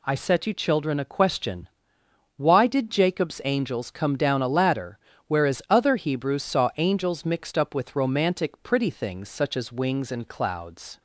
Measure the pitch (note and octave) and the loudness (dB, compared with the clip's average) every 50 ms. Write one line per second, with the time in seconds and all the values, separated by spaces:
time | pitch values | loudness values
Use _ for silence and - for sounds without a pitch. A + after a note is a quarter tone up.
0 | _ - C#3 - - - F3+ E3+ - - - - - - D#3 D#3 D3 D#3 D3+ C#3+ | _ -4 -4 -4 2 0 0 2 2 -4 -6 -4 0 0 0 2 2 -2 -2 -2
1 | C#3 _ - - F#3+ F3+ - - - A#2 F#2 F2+ E2 - _ _ _ _ _ _ | -4 _ 2 2 2 2 2 -4 -6 -6 -6 -6 -12 -16 _ _ _ _ _ _
2 | _ _ _ _ _ _ _ - C3+ D#3 F3 G3 A#3+ B3 B3+ C#4 A#3 G#3+ - G3+ | _ _ _ _ _ _ _ 0 4 6 6 6 6 4 2 -2 -2 0 2 2
3 | F#3+ F#3 F3+ - F3+ D#3 - - - C#3 C#3 C#3 C#3 B2 B2+ A#2 B2 - _ - | 2 2 4 0 -4 -4 -4 -6 -4 -2 0 0 -2 -2 -4 -6 -6 -8 _ -2
4 | D#3+ D3 C#3 B2+ D3+ C#3 C#3 C3+ C3 B2+ C#3 E3+ F#3+ F#3 D3+ A2+ F2+ F2 F2+ _ | -2 -2 0 2 2 2 2 0 0 0 2 2 2 2 2 0 -4 -10 -14 _
5 | _ _ _ _ _ _ D3+ D3+ D3 C#3 C3 - - _ F#3+ - G#3 C#4+ C4 G3 | _ _ _ _ _ _ 2 2 2 2 2 -2 0 _ 2 4 4 4 0 2
6 | - D3+ C3+ B2 C3+ C3+ C#3 C#3+ - - - D3 B2 A#2+ - - D#3+ F#3 G3 F#3+ | 0 -2 -2 -2 -2 -2 -2 -2 -4 -2 0 2 2 2 0 0 2 2 2 2
7 | F#3 F3+ F3 D3+ - E3 E3 D#3+ - - - D#3+ D3 - - C#3+ B2 - - C#3+ | 0 -2 -4 -2 -2 -4 -4 -4 -6 -4 -2 -2 -2 0 -2 -6 -6 -4 -2 0
8 | C3 C3 C3 C#3+ D#3 F3 F3+ - E3 D3 - _ _ - A#3+ B3+ A#3+ F3+ - - | 0 2 2 2 0 0 0 -2 -4 -6 -6 _ _ 0 0 2 2 -2 -2 -4
9 | - G2+ F2+ F#2 G2+ - - - D3 - - C3+ A#2 - A#2+ A#2+ C3 C3 C3 C3+ | -6 -6 -6 -8 -12 -14 -4 -4 -4 -2 -2 -6 -6 -6 -4 -2 -2 -2 -2 -2
10 | C3+ - B2+ A#2+ A2+ _ - - B2+ G2 F2+ F2 E2+ E2+ E2+ - - - - _ | -4 -4 -6 -8 -8 _ -6 -4 -4 -2 -2 -6 -10 -12 -16 -16 -18 -18 -18 _